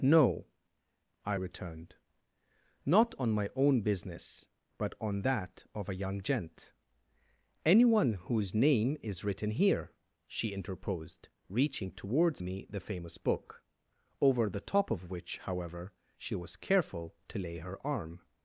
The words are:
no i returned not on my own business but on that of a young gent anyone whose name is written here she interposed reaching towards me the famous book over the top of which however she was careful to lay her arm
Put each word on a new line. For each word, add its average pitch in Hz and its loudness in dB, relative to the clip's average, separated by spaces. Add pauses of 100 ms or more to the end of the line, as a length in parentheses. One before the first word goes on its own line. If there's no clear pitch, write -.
no 131 4 (760)
i 104 -2
returned 87 -6 (880)
not 202 4
on 117 2
my 104 2
own 135 4
business 95 -4 (300)
but 104 -4
on 101 -2
that 113 -2
of 101 -4
a 95 -4
young 95 -4
gent 98 -4 (960)
anyone 208 6
whose 101 0
name 127 4
is 104 -6
written 104 -2
here 113 2 (360)
she 101 -4
interposed 90 -6 (200)
reaching 104 -2
towards 143 0
me 92 -6
the 98 -6
famous 85 -6
book - -4 (560)
over 123 4
the 95 -4
top - 0
of 90 -4
which 90 -6
however 87 -6 (240)
she - -4
was 87 -6
careful 85 -2 (140)
to 104 -4
lay 85 -4
her 90 -8
arm 85 -4 (240)